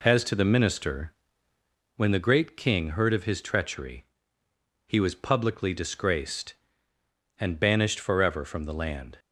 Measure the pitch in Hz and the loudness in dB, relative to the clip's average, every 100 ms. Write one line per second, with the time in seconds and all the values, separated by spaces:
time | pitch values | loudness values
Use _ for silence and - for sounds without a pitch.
0 | 117 120 - 104 98 120 104 - 76 69 | 6 4 2 2 4 4 4 0 -6 -6
1 | 80 _ _ _ _ _ _ _ _ - | -10 _ _ _ _ _ _ _ _ -2
2 | 104 98 101 139 160 - 131 95 78 78 | 2 2 4 4 2 -4 0 0 -2 0
3 | 113 110 110 95 - 104 85 - 65 64 | 0 0 -2 -4 -2 -2 -2 -10 -12 -14
4 | _ _ _ _ _ _ _ _ _ 110 | _ _ _ _ _ _ _ _ _ 0
5 | 92 - - 131 113 - 98 87 82 - | 0 -2 -2 0 0 -2 -4 -4 -8 -4
6 | 98 80 69 - - - _ _ _ _ | -2 -2 -4 -10 -12 -18 _ _ _ _
7 | _ _ _ _ 98 80 104 107 107 - | _ _ _ _ -4 0 2 4 0 -2
8 | - 95 95 76 71 85 78 78 80 71 | -2 2 2 0 -8 -8 -6 -6 -6 -6
9 | 62 64 _ | -12 -20 _